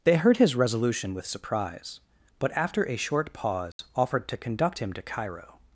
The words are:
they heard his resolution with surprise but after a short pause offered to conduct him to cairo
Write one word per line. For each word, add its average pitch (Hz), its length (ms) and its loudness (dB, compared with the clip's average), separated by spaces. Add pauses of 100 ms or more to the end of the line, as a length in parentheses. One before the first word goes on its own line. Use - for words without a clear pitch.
they 170 120 6
heard 220 220 6
his 165 180 6
resolution 117 580 2
with 92 140 -8
surprise - 720 -6 (400)
but 139 140 0
after 185 340 -2
a 120 100 -4
short 151 360 -4
pause 92 500 -6 (120)
offered 127 340 0
to 123 80 -6
conduct 127 420 -2
him 101 140 -6
to - 80 -10
cairo 90 580 -10 (160)